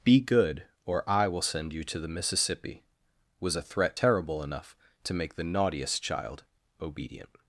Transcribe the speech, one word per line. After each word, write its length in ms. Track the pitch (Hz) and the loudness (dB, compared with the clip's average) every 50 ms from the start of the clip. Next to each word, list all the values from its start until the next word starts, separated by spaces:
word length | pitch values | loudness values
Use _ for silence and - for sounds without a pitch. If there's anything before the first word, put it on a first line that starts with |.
| _ | _
"Be 160 | 120 123 131 | 8 8 8
good 440 | 123 - 123 120 101 78 76 76 - _ _ _ _ | 8 6 4 4 4 4 0 -6 -12 _ _ _ _
or 220 | - 90 - - 98 | -2 -2 -2 0 2
I 180 | 101 101 104 | 2 2 2
will 140 | 98 87 87 | 2 0 -2
send 320 | 82 - - 80 80 80 76 | -2 -2 -4 -4 -6 -6 -6
you 100 | 80 80 | -8 -8
to 140 | - - 87 | -6 -6 -6
the 80 | 80 | -6
Mississippi" 760 | 80 80 85 90 - 98 - - - 87 - - - - - _ _ _ _ _ _ _ _ _ _ _ _ | -6 -6 -4 -4 -2 0 0 0 -2 -4 -6 -8 -12 -14 -14 _ _ _ _ _ _ _ _ _ _ _ _
was 160 | 90 90 80 | -4 -2 -2
a 60 | 82 | -4
threat 380 | 76 - - 101 92 - - | -6 -4 0 0 0 2 2
terrible 480 | - - 127 113 95 82 78 78 78 | 2 2 4 4 2 0 -4 -6 -6
enough 340 | 73 71 71 69 - - - _ _ _ _ _ | -4 -6 -8 -8 -10 -14 -20 _ _ _ _ _
to 100 | _ - | _ -4
make 220 | 92 87 82 - - | -2 -2 -2 -4 -4
the 80 | - | -6
naughtiest 600 | 82 85 90 98 98 92 78 71 67 - - - | -4 -2 0 2 2 2 0 -2 -4 -4 -4 -4
child 420 | - - 78 - - 55 76 - - _ _ _ _ _ _ _ | -4 -4 -4 -4 -4 -8 -10 -12 -16 _ _ _ _ _ _ _
obedient. 480 | 82 80 73 - 65 62 60 - - _ _ - _ | -10 -10 -8 -8 -10 -10 -12 -16 -18 _ _ -20 _